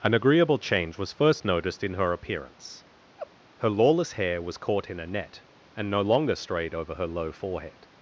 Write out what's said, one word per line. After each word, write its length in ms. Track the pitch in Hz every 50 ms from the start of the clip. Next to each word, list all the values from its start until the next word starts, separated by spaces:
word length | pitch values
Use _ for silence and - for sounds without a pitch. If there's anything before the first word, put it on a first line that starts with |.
| -
An 120 | 107 113
agreeable 420 | 113 117 135 151 170 170 147 147
change 400 | 123 - - 110 95 87 82 82
was 160 | - 98 - -
first 320 | - 147 156 147 - -
noticed 380 | 104 90 85 80 92 - - -
in 100 | 95 92
her 180 | 92 95 87
appearance. 720 | 87 87 - - 104 80 67 65 - - - - - - - - - _ _ - - - - - - _ - - -
Her 120 | - - 110
lawless 440 | 104 101 113 139 160 170 170 - -
hair 280 | - 98 90 87 87
was 180 | 85 87 85 -
caught 300 | - - 104 98 - -
in 100 | 95 87
a 80 | 82
net, 340 | 87 95 104 82 - - - - - - - - - -
and 140 | 113 104 101
no 140 | 101 101 98
longer 320 | 104 113 139 156 131 92
strayed 400 | - - - 95 85 82 82 85
over 200 | 82 80 80 82
her 120 | 85 90
low 240 | 82 82 85 82 80
forehead. 580 | 76 - - 95 90 80 78 78 - - - _ _ -